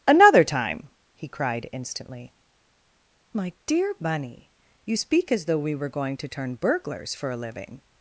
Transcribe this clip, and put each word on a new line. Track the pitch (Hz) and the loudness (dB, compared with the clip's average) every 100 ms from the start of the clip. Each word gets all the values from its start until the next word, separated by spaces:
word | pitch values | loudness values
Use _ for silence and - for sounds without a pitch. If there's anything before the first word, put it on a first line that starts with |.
| - | 6
"Another | 311 403 240 | 8 10 8
time!" | 147 139 110 78 - _ _ | 6 0 -2 -6 -12 _ _
he | _ 147 | _ -14
cried | - 135 120 - | -6 -4 -4 -8
instantly. | 131 123 - 123 127 123 _ _ _ _ _ _ _ _ _ _ | -10 -10 -12 -12 -16 -18 _ _ _ _ _ _ _ _ _ _
"My | 220 180 - - | -6 -6 -8 -2
dear | 320 392 403 | 0 0 -4
Bunny, | 165 156 127 113 _ _ _ _ | -4 -4 -6 -14 _ _ _ _
you | - | -6
speak | 220 - 320 359 | -6 2 0 2
as | 220 | -2
though | 160 160 | 0 -2
we | 147 | -2
were | 147 143 | -4 -6
going | 143 135 135 | -4 -4 -4
to | 143 | -8
turn | - 131 | -8 -8
burglars | 123 196 359 147 107 - | -2 0 0 -4 -10 -10
for | - 135 | -8 -6
a | 120 | -6
living!" | 117 101 - 135 _ _ | -8 -12 -14 -18 _ _